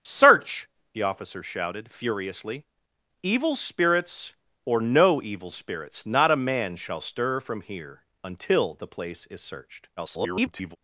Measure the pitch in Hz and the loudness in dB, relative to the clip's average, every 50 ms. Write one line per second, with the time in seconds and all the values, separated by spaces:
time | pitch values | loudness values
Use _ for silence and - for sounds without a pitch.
0 | _ - - - 269 285 226 160 - - - - - _ _ _ _ _ _ 214 | _ -6 4 8 10 10 10 8 4 -6 -8 -8 -10 _ _ _ _ _ _ -2
1 | - 98 95 - 98 - - 92 85 - - 95 87 87 92 104 110 113 - - | 0 0 0 -4 -10 -12 -12 -12 -12 -8 -4 -4 -4 -4 -4 -8 -12 -14 -14 -4
2 | 120 117 107 101 95 95 95 - - 107 117 143 - _ _ _ _ _ _ _ | -2 -2 -2 0 -4 -6 -6 -8 -8 -8 -8 -8 -10 _ _ _ _ _ _ _
3 | _ _ _ _ - 185 220 247 294 320 285 240 - - - - 175 170 170 175 | _ _ _ _ -2 0 0 2 0 0 -2 -2 -6 -8 0 2 2 4 4 2
4 | 175 - - - - - _ _ _ _ _ _ _ 127 120 113 113 117 123 147 | 0 -4 -12 -12 -14 -16 _ _ _ _ _ _ _ 0 0 2 2 4 8 8
5 | 180 190 165 139 - 107 101 90 92 90 - - - - 92 82 76 - - - | 8 8 6 2 -2 -6 -10 -8 -10 -12 -12 -12 -8 -8 -8 -8 -8 -10 -14 -12
6 | - 107 113 135 151 160 156 135 127 131 131 127 110 92 87 87 - - 87 80 | -6 0 4 4 6 6 4 2 2 0 0 0 -2 -4 -6 -8 -8 -6 -6 -6
7 | - - - 127 120 131 131 131 - - 117 104 92 - 101 90 78 71 71 - | -6 -8 -4 -4 -2 -2 -2 -4 -6 -6 -8 -8 -8 -10 -10 -10 -10 -12 -16 -20
8 | _ _ _ _ - 92 90 - - - 190 165 110 85 76 _ - - - - | _ _ _ _ -12 -12 -12 -12 0 2 2 2 2 0 -4 _ -14 -12 -8 -8
9 | 87 87 85 - - _ 95 87 - - - 69 - _ - - - _ _ - | -8 -8 -8 -12 -14 _ -14 -14 -12 -12 -12 -14 -14 _ -20 -20 -20 _ _ -10
10 | 85 - - 82 85 85 180 196 254 254 - - 92 82 87 _ | -10 -10 -4 -4 -4 -2 0 -2 -2 -2 -4 -10 -12 -12 -10 _